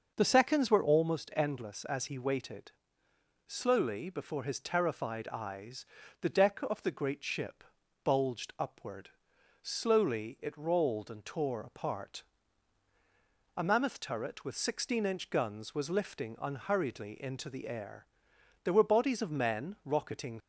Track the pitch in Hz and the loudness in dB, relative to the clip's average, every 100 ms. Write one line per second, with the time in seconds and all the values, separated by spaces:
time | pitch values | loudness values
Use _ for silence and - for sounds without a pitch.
0 | _ - 254 262 240 302 247 208 - 156 | _ 0 6 6 6 2 6 4 8 6
1 | 165 165 - - 147 135 110 - - 135 | 6 -2 -2 -2 0 -2 -8 -10 -6 -4
2 | - 135 127 135 - 104 - _ _ _ | -4 -4 -2 -2 -4 -14 -14 _ _ _
3 | _ _ _ _ _ - 247 247 135 104 | _ _ _ _ _ -4 2 4 2 -2
4 | 170 175 - 147 127 - - 175 175 - | -4 -8 -4 -4 -4 -6 -2 0 0 0
5 | 117 113 110 120 104 98 107 131 - - | -6 -6 -6 -6 -6 -8 -12 -16 -18 -20
6 | - _ 175 - 202 - 277 214 180 - | -20 _ -2 4 4 4 -6 -2 -4 -2
7 | 139 143 - - 110 - - _ _ _ | -4 -4 -6 -6 -6 -10 -20 _ _ _
8 | - 135 135 120 - - 139 - 113 98 | 2 4 2 -4 -12 -6 -6 -6 -12 -12
9 | - _ _ _ _ _ - - 226 220 | -16 _ _ _ _ _ -10 -4 4 6
10 | 180 113 110 - 147 151 156 175 147 107 | 6 0 -4 -8 -8 -6 0 4 4 0
11 | 104 107 - 175 143 117 113 - 151 101 | -6 -12 -8 -2 -2 -2 -8 -6 -4 -4
12 | 101 - _ _ _ _ _ _ _ _ | -8 -14 _ _ _ _ _ _ _ _
13 | _ _ _ _ _ - 170 226 269 - | _ _ _ _ _ -4 2 2 2 -4
14 | - 117 131 - 135 - - - - 233 | -6 -4 -4 -6 -8 -4 -6 -6 -2 0
15 | 202 185 - 160 113 107 110 151 143 190 | 0 -2 -2 0 0 -4 -6 -4 0 0
16 | 196 - 113 113 143 139 - 202 139 - | -2 -8 -8 -4 -6 -6 0 0 0 -4
17 | 104 110 135 131 - 131 113 117 104 107 | -10 -8 -8 -6 -8 -8 -6 -6 -8 -12
18 | _ _ _ _ _ _ - 190 214 214 | _ _ _ _ _ _ 4 4 8 6
19 | 269 233 196 151 120 107 151 202 139 147 | 6 0 -2 2 2 0 -4 -10 -2 -2
20 | - 110 131 113 | -2 -8 -8 -10